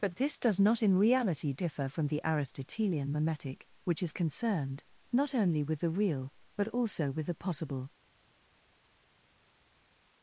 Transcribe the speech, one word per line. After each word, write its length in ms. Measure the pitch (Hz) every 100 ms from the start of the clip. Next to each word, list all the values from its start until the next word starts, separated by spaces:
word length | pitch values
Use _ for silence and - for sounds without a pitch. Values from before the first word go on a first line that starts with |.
But 140 | 196
this 240 | 175 285 -
does 200 | 240 190
not 220 | 202 226
in 160 | 208 185
reality 560 | 214 254 226 156 147
differ 380 | 135 175 - 135
from 180 | - 147
the 140 | 147
Aristotelian 880 | 160 156 139 - 135 - 214 156 139
mimetic, 560 | 147 156 151 131 - - -
which 180 | - 165
is 120 | 165
concerned, 720 | - 165 - 233 180 135 139 - - _
not 240 | 240 285
only 260 | 254 185 156
with 200 | 143 156
the 80 | 170
real, 420 | 170 208 139 131 - -
but 140 | - 208
also 420 | 247 233 - 143
with 160 | 143 151
the 80 |
possible. 560 | 170 185 165 147 135 131 _ _ _ _ _ _ _ _ _ _ _ _ _ _ _ _ _ _ _ _ _ _ _